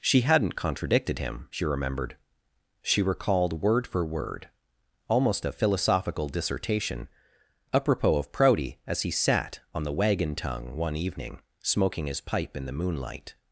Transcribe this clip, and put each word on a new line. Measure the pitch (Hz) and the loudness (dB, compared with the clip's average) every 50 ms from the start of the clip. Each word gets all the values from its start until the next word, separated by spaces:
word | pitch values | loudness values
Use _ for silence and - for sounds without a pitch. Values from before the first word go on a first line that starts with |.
She | - - - 131 | 0 4 4 4
hadn't | 117 139 160 156 117 85 - | 4 4 4 4 2 0 -2
contradicted | - - 80 71 - - 71 110 131 - - 71 | -2 -2 -2 -2 -2 0 2 2 2 2 0 -4
him, | - 67 58 57 60 64 _ | -2 -4 -6 -6 -8 -12 _
she | - - 87 | -6 -2 0
remembered. | 76 71 69 69 65 67 67 65 60 - _ _ _ _ _ _ _ _ _ _ _ _ _ | 0 0 0 0 -2 -2 -4 -4 -6 -8 _ _ _ _ _ _ _ _ _ _ _ _ _
She | _ - - 104 | _ 0 0 2
recalled | 95 95 90 - - - 98 92 90 87 85 78 | 2 2 0 0 0 2 2 4 2 2 0 0
word | 85 107 110 123 123 | 2 2 2 2 0
for | - - 92 85 | 0 -2 -2 -2
word, | 78 80 78 60 50 50 - - - _ _ _ _ _ _ _ _ _ _ _ - | 0 -2 -4 -4 -4 -8 -10 -12 -18 _ _ _ _ _ _ _ _ _ _ _ 0
almost | 110 127 135 117 98 - - | 2 2 4 2 2 0 -2
a | 71 | -4
philosophical | - - 107 104 98 92 - - 101 92 - 87 82 - 76 73 | -2 0 2 2 2 2 2 2 2 2 0 -2 -4 -2 -4 -2
dissertation | 69 85 - - 71 64 - - 107 107 - - 67 58 55 - _ _ _ _ _ _ _ _ _ _ _ _ - | -2 -4 -2 -2 -4 -4 -2 -2 -2 -2 -2 -4 -6 -6 -8 -10 _ _ _ _ _ _ _ _ _ _ _ _ 0
apropos | 135 - - 123 - - 95 80 | 0 2 2 0 4 4 4 4
of | 73 71 - | 4 0 -4
Prouty | - - 135 135 113 82 69 62 - _ _ | 0 4 4 6 6 4 0 -6 -8 _ _
as | - 87 - | -4 -2 -2
he | - 90 | -2 -2
sat | - - - - 123 90 - - - - _ _ - | 0 0 2 2 2 0 -2 -6 -12 -16 _ _ -6
on | 85 76 | -4 -4
the | 73 | -2
wagon | 73 78 101 110 104 87 85 78 73 | 0 2 2 2 2 2 0 -2 -2
tongue | - - 71 62 57 58 62 65 | -4 -4 -4 -6 -6 -8 -8 -4
one | 76 82 80 76 | -4 -2 -2 -2
evening | 78 85 92 - - 62 57 - - _ _ _ _ | -2 -4 -4 -4 -6 -10 -10 -12 -14 _ _ _ _
smoking | - - - - 95 - - - 76 | -4 0 2 2 2 2 2 -2 -4
his | 71 69 - | -4 -4 -6
pipe | _ - - 98 85 - - | _ -2 -2 -2 -2 -2 -6
in | 69 67 | -8 -6
the | 65 | -4
moonlight. | 65 76 87 92 85 71 64 57 57 60 _ - - _ _ _ | -4 -2 -2 -2 -2 -2 -4 -6 -8 -10 _ -18 -20 _ _ _